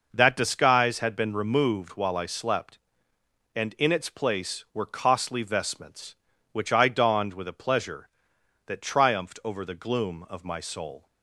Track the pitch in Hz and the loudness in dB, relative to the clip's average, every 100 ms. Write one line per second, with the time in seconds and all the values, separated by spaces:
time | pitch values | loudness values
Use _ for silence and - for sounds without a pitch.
0 | _ - 127 131 117 - 139 123 120 117 | _ 6 6 6 -2 4 6 6 4 0
1 | 117 104 110 104 104 135 135 104 87 - | -4 -2 -2 -2 0 2 2 0 -6 -4
2 | 98 87 85 - 117 98 - _ _ _ | -2 -2 -4 -6 -2 -2 -4 _ _ _
3 | _ _ _ _ _ 113 110 - 151 170 | _ _ _ _ _ -6 -4 0 0 2
4 | - - 131 101 90 - - 107 104 - | -4 -4 -2 -2 -6 -10 -12 -10 -8 0
5 | 127 127 - 123 104 104 90 - 78 - | 2 2 0 -6 -4 -4 -4 -10 -14 -18
6 | - _ _ _ _ 110 104 117 127 123 | -20 _ _ _ _ -8 0 4 4 4
7 | 120 107 101 92 87 82 - 127 - 73 | 4 4 0 -6 -12 -8 -2 -2 -2 -14
8 | - _ _ _ _ _ - 98 - 143 | -16 _ _ _ _ _ -12 -10 -2 2
9 | 135 104 90 - 113 98 90 85 113 123 | 4 2 -4 -8 -8 -8 -8 -8 -2 -2
10 | 101 82 87 92 87 82 - 98 78 69 | -2 -6 -12 -12 -8 -8 -8 -8 -10 -12
11 | _ _ | _ _